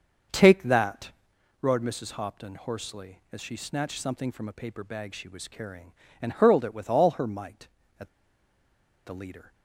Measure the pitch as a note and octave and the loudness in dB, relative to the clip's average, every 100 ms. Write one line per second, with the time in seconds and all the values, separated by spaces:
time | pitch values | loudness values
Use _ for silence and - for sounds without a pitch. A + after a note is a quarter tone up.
0 | _ _ _ - F#3+ F#3+ B2 A#2+ G2+ - | _ _ _ 8 8 8 4 2 2 -6
1 | - _ _ _ _ _ C#3 B2 A#2 - | -20 _ _ _ _ _ 0 0 -2 -6
2 | G#2+ - G2+ _ G#2 F#2+ - A2 - G#2 | -12 -8 -10 _ -16 -12 -10 -10 -10 -14
3 | F#2+ G2 _ G#2 - A2+ - D3 D3 - | -18 -20 _ -16 -12 -12 -8 -6 -6 -6
4 | C3+ B2 C3 - G#2+ - A#2 A2 G2 A2 | -8 -6 -8 -8 -12 -10 -12 -12 -12 -10
5 | G#2 - G2+ F#2 - - G#2 F2+ F2+ _ | -10 -14 -16 -16 -16 -12 -12 -12 -20 _
6 | _ _ A#2+ - A3+ E3+ A#2 A2 G2+ B2 | _ _ -8 6 6 6 2 -8 0 4
7 | F3 - A#2 G2+ G2 - - _ _ _ | 4 2 -6 -6 -12 -16 -20 _ _ _
8 | G2+ _ _ _ _ _ _ _ _ _ | -20 _ _ _ _ _ _ _ _ _
9 | - F#2 F#2+ F2 - _ | -14 -12 -12 -16 -20 _